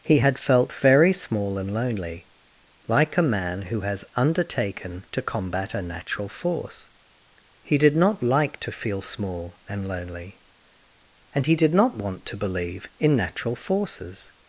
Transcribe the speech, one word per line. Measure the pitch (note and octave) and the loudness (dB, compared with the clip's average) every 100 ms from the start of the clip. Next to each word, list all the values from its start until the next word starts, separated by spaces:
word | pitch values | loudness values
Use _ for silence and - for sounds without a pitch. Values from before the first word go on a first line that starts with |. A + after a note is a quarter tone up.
He | - D3+ | 4 4
had | C#3 C3 | 4 2
felt | - B2+ B2+ | 4 4 4
very | - C3+ C#3 F3 | 4 6 8 6
small | F#3 - G#2+ G2+ G2 | 2 -2 -2 0 -2
and | G2 | -2
lonely, | G#2+ B2 G#2+ E2+ E2+ - _ _ _ _ _ - | -2 -2 -2 -4 -8 -14 _ _ _ _ _ 0
like | A#2 D#3 - | 2 2 2
a | |
man | D#3+ G#2 F2+ F#2 | 2 0 -2 -4
who | F2+ A2 | -4 -4
has | G2+ G2 - - | -2 -6 -4 0
undertaken | C#3 E3 E3+ - G2+ - F2+ F2 - | 2 2 -2 -2 -4 -4 -10 -10 -6
to | - | -6
combat | - A2 F#2 F#2 G2 | -4 -4 -2 -4 -4
a | A2 | -6
natural | F2 E2+ - - G2+ | -6 -8 -8 -6 -8
force; | - F3 E3+ - - - _ _ _ _ _ _ _ | -6 -4 -4 -6 -12 -18 _ _ _ _ _ _ _
he | - C#3+ | -2 4
did | D3 D3+ | 4 6
not | F#3+ G#3+ | 2 2
like | A#2+ C3+ D3 - | 2 2 0 -4
to | - | -10
feel | - A#2 G2 | -6 -4 -4
small | - - G2 F2 F2 - - | -6 -6 -4 -4 -8 -14 -8
and | G2+ F#2+ | -6 -4
lonely, | F#2 F2 F2 F2+ - _ _ _ _ _ _ _ _ _ | -6 -6 -10 -12 -16 _ _ _ _ _ _ _ _ _
and | C#3+ C#3 | -4 0
he | |
did | D#3+ D#3+ | 2 4
not | F3 B3 A2+ | 4 2 0
want | G2+ F#2 - | -6 -6 -8
to | G2+ | -6
believe | G2+ F2+ F2 F#2+ - _ | -4 -2 -4 -8 -14 _
in | D3+ C3+ | 2 2
natural | F2 - A#2 A#2+ | 0 -4 -6 -6
forces. | - F#3+ G3+ - F2+ F#2 - _ | -2 -2 -2 -8 -10 -12 -18 _